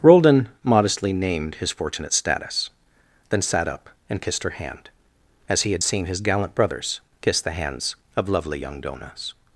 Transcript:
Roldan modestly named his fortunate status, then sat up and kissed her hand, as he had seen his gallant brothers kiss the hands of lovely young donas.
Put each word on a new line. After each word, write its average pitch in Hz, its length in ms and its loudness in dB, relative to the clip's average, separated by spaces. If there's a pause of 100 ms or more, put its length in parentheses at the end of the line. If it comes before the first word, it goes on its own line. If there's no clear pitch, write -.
Roldan 151 440 8 (160)
modestly 104 500 2
named 87 420 -2
his - 140 -6
fortunate 76 440 -2
status, - 580 -2 (580)
then 101 140 0
sat 85 240 -2
up 69 200 -10 (220)
and 98 120 -4
kissed - 200 -6
her 92 80 -4
hand, - 400 -12 (580)
as 98 140 0
he 104 120 -2
had 85 100 -2
seen 95 240 -2
his 90 160 -4
gallant 101 340 -2
brothers - 460 -2 (200)
kiss - 200 0
the 82 100 -6
hands 73 460 -6 (180)
of 95 140 -2
lovely 76 320 -2
young 67 240 -10
donas. 67 500 -12 (220)